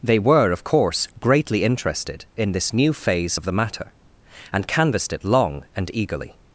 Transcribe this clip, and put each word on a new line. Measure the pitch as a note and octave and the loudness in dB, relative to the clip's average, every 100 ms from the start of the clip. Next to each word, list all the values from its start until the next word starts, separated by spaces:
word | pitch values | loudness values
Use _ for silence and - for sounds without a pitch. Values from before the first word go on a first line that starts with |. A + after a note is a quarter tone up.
They | A#2 A2+ | 2 2
were, | G#2+ D#3 G#2 | 6 4 4
of | F2 | 0
course, | - D#3 F#2+ - - - | 0 2 2 0 -6 -2
greatly | A#2 C#3+ D3 G#2+ | 2 2 2 0
interested | G#2+ B2 - D2+ - D#2+ - - | 2 0 -2 -4 -8 -12 -14 -4
in | G#2 | -2
this | F#2 - | 0 -2
new | A2 D3+ | 0 0
phase | D3 - F2+ F2 E2 | 0 0 0 -2 -4
of | |
the | F#2 | -2
matter | F#2+ A2 - - _ - _ _ - - | -2 -2 -6 -14 _ -20 _ _ -20 -6
and | G2 G2 | -6 -2
canvassed | - D#3+ G#2+ - | 0 2 0 -4
it | - | -6
long | F#2+ B2+ G2 C#2+ - | 0 2 2 -4 -10
and | - F#2 | -6 -4
eagerly. | A2 G2+ D2+ B1 - _ | -4 -4 -6 -8 -16 _